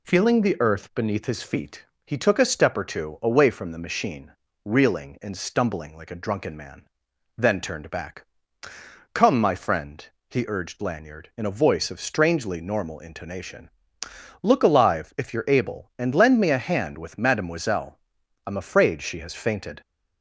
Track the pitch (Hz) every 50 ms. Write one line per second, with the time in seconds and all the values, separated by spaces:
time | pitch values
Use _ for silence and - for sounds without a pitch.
0 | _ - 180 175 208 233 233 233 196 202 - - 123 110 101 95 - - _ 127
1 | 113 107 101 101 - - 113 - - - - 92 71 71 - - - _ _ _
2 | _ _ 147 135 - 202 208 - 254 - - - 165 123 - 104 92 - - 98
3 | 78 78 80 - - 113 117 139 147 123 104 - 98 85 78 82 82 87 - -
4 | - 104 78 69 69 - _ _ _ _ _ _ _ 101 107 135 139 117 92 78
5 | 71 69 - - - 104 95 - - - _ 127 123 117 98 85 76 73 78 80
6 | 80 - 90 85 85 110 104 98 - 87 78 76 73 69 67 - _ _ _ _
7 | _ _ _ _ _ _ _ - 113 - - 87 - - 90 76 73 - - 90
8 | 78 76 - - _ _ _ _ _ _ _ _ - - - - - - - -
9 | _ _ _ - 220 233 151 117 110 98 92 - - - 98 85 73 71 73 71
10 | - - _ _ _ _ - 127 120 - 107 95 87 85 - _ 104 92 82 76
11 | 78 76 76 78 - _ _ - 110 101 98 110 151 139 101 78 - - 92 -
12 | - - - - 156 165 170 151 120 101 90 82 82 92 104 107 90 80 78 -
13 | - 82 78 - 87 82 90 92 90 - - - 80 - _ _ _ _ _ _
14 | - - - - - - - _ - 196 262 254 - 190 151 135 117 101 85 80
15 | - - _ - 131 - - 113 - - 143 131 104 101 98 - - _ _ -
16 | 123 127 123 160 220 254 262 226 202 165 139 127 - - 180 143 95 73 71 78
17 | 82 82 - - 110 131 131 104 95 85 85 85 - 113 104 85 69 71 - _
18 | _ _ _ _ _ _ _ _ _ 104 101 95 - - - 196 185 113 82 73
19 | - - - 82 76 82 - - - 117 110 95 - 85 76 - _ _ _ _
20 | _ _ _ _